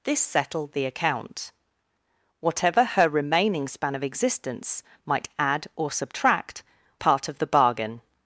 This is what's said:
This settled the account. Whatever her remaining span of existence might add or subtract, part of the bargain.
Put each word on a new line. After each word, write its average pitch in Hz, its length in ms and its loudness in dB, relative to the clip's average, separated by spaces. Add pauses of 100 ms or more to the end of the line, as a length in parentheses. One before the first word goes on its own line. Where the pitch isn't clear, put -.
This 294 180 0
settled 147 520 -2
the 139 120 -2
account. 131 640 -6 (880)
Whatever 170 440 2
her 196 240 4
remaining 151 600 0
span 139 260 -4
of 139 100 -4
existence 139 760 -4 (240)
might - 320 -2
add 147 380 -2
or 151 160 -4
subtract, - 720 -2 (340)
part 143 320 2
of 147 100 -12
the 147 80 0
bargain. 117 540 2 (240)